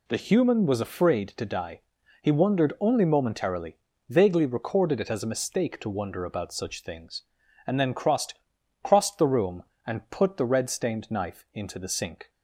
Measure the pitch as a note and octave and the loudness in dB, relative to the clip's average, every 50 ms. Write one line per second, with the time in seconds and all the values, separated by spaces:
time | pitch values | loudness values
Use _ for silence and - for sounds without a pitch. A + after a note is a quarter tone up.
0 | _ _ A2+ G#2+ - - G3 A#3+ B3+ B3 A#3+ A3+ G3+ C#3+ C3 A2+ A2+ - - - | _ _ -6 -6 2 4 4 4 6 4 4 2 2 2 2 0 -2 -6 -2 2
1 | F3 F3 D3 G#2+ G2+ F#2+ - - A#2 G2 - F#2 F2 E2+ E2+ - _ _ _ _ | 2 4 4 2 -2 -6 -8 -10 -8 -6 -6 -6 -6 -8 -12 -16 _ _ _ _
2 | _ _ _ _ _ D3+ D3 D3 F3 G#3 G#3 F3 D#3 C#3+ - - G#3 G#3+ B3+ A#3+ | _ _ _ _ _ 0 4 4 4 4 4 2 2 2 0 0 0 2 4 4
3 | F#3+ D#3+ D3+ C#3+ C3 A2+ F#2 - - F#2+ F#2 F2 E2 E2 - _ _ _ _ _ | 4 4 4 2 2 0 -4 -4 -4 -4 -4 -4 -6 -10 -14 _ _ _ _ _
4 | _ - A#2+ D#3+ G3 G#3 E3+ E3+ D#3 C3 B2 A#2 - - - G3 F#3 D#3 C#3+ A2 | _ 0 4 6 6 6 6 2 2 2 0 -4 -6 0 0 2 2 2 0 -2
5 | G2 - A2+ G2+ G#2 A2 G#2+ - - - - F#3+ F3 C3 - - - A2 G2 G2+ | -2 -4 -4 -4 -4 -4 -4 -4 -8 -4 -2 -2 -4 -4 -6 -8 -8 -6 -4 -4
6 | G2+ G2 F#2 F#2 F2+ F2 - F2+ F2 E2+ - - - - - - _ - F2+ E2 | -6 -6 -6 -6 -8 -4 -4 -6 -6 -6 -8 -8 -8 -8 -10 -12 _ -12 -12 -12
7 | E2 - - - _ _ _ _ _ _ _ _ _ - B2+ C3+ C#3 B2+ B2 - | -14 -14 -16 -16 _ _ _ _ _ _ _ _ _ -4 0 0 0 0 -2 -2
8 | - D#3 D3 B2+ - - - _ _ _ _ _ _ _ _ _ - - G3+ G#3 | 0 0 0 0 -2 -8 -12 _ _ _ _ _ _ _ _ _ 2 4 4 4
9 | G3+ - - - E3 C#3 C3 B2 G2+ F2+ F2+ F2 - _ _ _ _ - A2+ A2 | 4 0 0 0 2 2 4 2 0 -2 -4 -10 -16 _ _ _ _ -6 -6 -6
10 | - _ - - G3 F#3+ F#3+ - C3 A#2 C3 C3 B2+ B2 - - - A#2 A2 A2 | -8 _ 0 0 0 0 2 -2 0 2 2 0 0 -2 -4 -4 -2 -2 -2 -4
11 | G2 _ A2 G2+ F2+ E2+ - - - _ _ A2+ G2+ F#2 - F#2+ F#2 F2+ - - | -6 _ -4 -4 -4 -6 -8 -16 -20 _ _ -8 -8 -8 -8 -10 -6 -6 -4 -4
12 | G#2+ F2 D#2+ _ - _ _ _ | -4 -6 -8 _ -20 _ _ _